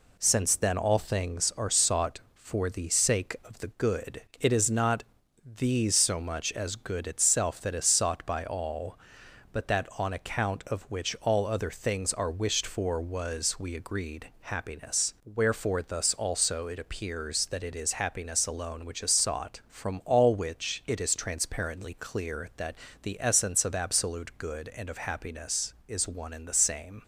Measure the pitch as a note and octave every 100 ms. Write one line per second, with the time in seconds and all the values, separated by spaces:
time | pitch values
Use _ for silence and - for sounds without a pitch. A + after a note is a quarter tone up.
0 | - - - A2 F2+ - G2+ F2+ G#2 G#2+
1 | - G2+ F2+ F2 - - G#2 - - E2+
2 | E2 - - _ - A2 F#2 F#2 F2 -
3 | - G#2 F#2 - - - G2+ - A#2+ F2
4 | - - - - C3+ A#2+ A#2 A2+ A#2 A#2
5 | - _ _ _ C3 A2 B2+ B2+ A2 -
6 | - F2 E2+ D#2+ - - G2 G#2 - F2+
7 | E2 - - - F2+ - G2+ E2+ - -
8 | F2+ E2+ - E2 E2 F#2 D#2+ D#2 F2 -
9 | - - - - - A2+ - G2+ F2 -
10 | G2 F2+ - - G#2 F#2+ - G2+ - F#2+
11 | E2+ - A#2+ G#2+ G2+ G#2+ F#2 - A#2 G2
12 | F#2 - F2+ F2+ G#2+ - - - F#2 E2
13 | E2+ F2+ E2+ E2 D2+ - F#2+ E2 - G2
14 | D#2+ D#2 - - - F#2+ - D2+ - -
15 | - - - G#2+ A2+ A2 G#2+ F2+ E2+ E2+
16 | - - G#2 E2+ - E2 E2+ F2 - -
17 | G2 E2 D#2 D#2 - F#2 F2 E2 D#2+ -
18 | F#2 - E2+ E2 - E2+ E2+ E2 E2+ E2
19 | - - - C#2 - - _ - G2 F#2+
20 | - B2 B2 G#2 E2 E2 - - - G#2
21 | F2+ - - E2+ - - E2+ F2 F#2 F2
22 | - G#2+ E2+ D2+ D#2+ - D#2+ - - -
23 | G#2 F#2+ B2 - G2+ F2 G2 F#2 F2 -
24 | F#2 E2+ E2+ - E2+ D2+ D#2 - F#2 E2
25 | - D#2+ F#2 D#2+ D#2+ - - - - G2
26 | - F2 D#2+ D#2+ E2 - - D2+ F2 G#2